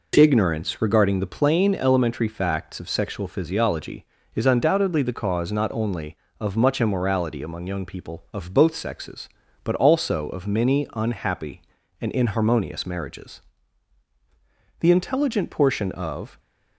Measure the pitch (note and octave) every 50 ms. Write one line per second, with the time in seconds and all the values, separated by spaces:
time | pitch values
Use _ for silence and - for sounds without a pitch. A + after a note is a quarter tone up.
0 | _ _ - D3 D3+ D3+ C#3+ A2+ F#2+ E2+ D#2+ D#2 E2 - - - A2+ G#2+ A2+ A2
1 | G2+ G2 G2 F#2 F#2+ F#2 - - C#3+ C#3+ D#3+ F3 G3 G3+ F#3+ - - C3 C3 B2+
2 | B2 A#2 A#2 - A#2 A2 - - G2 F2 E2 D#2 - - - - F#2 - - -
3 | G#2 - - - G2+ F2+ - G2 F2 D2+ F#2 G#2+ A#2 G#2+ E2+ D#2+ - - G#1 -
4 | - _ _ _ _ _ _ - A#2 C3+ B2+ A#2+ A#2+ D#3 F#3 G3+ G3 F#3+ E3+ D#3
5 | C3 B2 A#2 - - G2 F2+ F2 E2+ F2+ G#2 G#2+ G#2+ G2+ - A2+ A2 G#2 F#2 E2
6 | D2+ D#2 - _ _ _ _ _ A2+ G2+ F#2+ A2 A#2+ C3 C3 - A#2+ G#2+ G2 F2+
7 | F2+ F#2+ G2 F#2 F2 D#2+ D#2+ C#2 C#2 E2 E2+ F2 F2 F#2 G2 G2 F#2 - - F2+
8 | - F2 E2 D#2+ - _ - G2+ E2+ F2+ F#2+ C3 D#3 D#3+ - - - C2+ - -
9 | - - - - - - _ _ _ _ _ _ _ A2+ G#2 - A2+ C#3+ E3 D#3+
10 | - - F#2 D#2 D2+ - - F#2 F2 G#2 G2+ A2 A#2+ B2+ C#3 C#3+ D3 - - A2
11 | A2 A#2 A#2 - - G#2 F2+ - D#2+ D2 C#2+ - _ _ _ _ _ _ _ _
12 | - - - B2+ B2 A2+ G2 A2+ G#2+ A2 A#2+ A2+ F#2 D2+ C2 - - F#2 F2+ F2
13 | D#2 - - - - - - - _ _ _ _ _ _ _ _ _ _ _ _
14 | _ _ _ _ _ _ _ _ _ _ _ _ _ _ _ _ - E3+ F3 F3+
15 | - - C4 C4+ D4 C4 - G#3+ E3+ - - - C#3+ C3+ - - G#2 F#2+ - -
16 | F2+ D#2+ C#2+ D#2 G2+ - - _ _ _ _ _ _ _ _